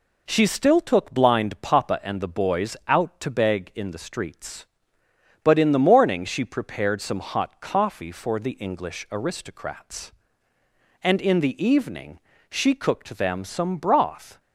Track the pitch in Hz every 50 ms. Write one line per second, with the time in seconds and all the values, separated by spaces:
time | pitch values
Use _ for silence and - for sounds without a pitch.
0 | _ _ _ _ _ - - 214 220 190 - - - 277 311 349 - - 254 196
1 | - - 123 127 127 123 120 113 107 104 98 _ - - 156 139 - - 95 -
2 | - 98 98 98 95 90 85 - 98 92 87 87 98 110 - - _ - 135 165
3 | 175 165 _ _ - 151 117 123 113 110 107 98 90 - _ 113 101 95 82 82
4 | - - - 123 98 80 - _ - - - - - _ _ _ _ _ _ _
5 | _ _ _ _ _ _ _ _ _ 156 156 156 156 151 143 135 135 165 226 262
6 | 254 143 98 87 92 - - - 127 - - 131 113 - - - 104 101 104 104
7 | - - 110 95 - - - 117 90 - _ _ - - - 196 208 202 - -
8 | 85 85 90 - - 120 110 107 107 131 120 _ 104 95 92 87 90 85 - -
9 | - _ 110 104 117 170 - - - - - - - 78 78 - _ _ - -
10 | - - _ _ _ _ _ _ _ _ _ _ _ _ _ _ _ _ _ _
11 | - 185 190 185 - 196 185 180 147 135 - - 160 233 277 285 233 - 92 71
12 | 65 73 78 - _ _ _ _ _ _ - - - 269 269 _ - - 120 -
13 | _ - - - 101 92 90 95 95 - - - 170 180 185 156 - 185 247 302
14 | - 80 76 - - - - _ _ _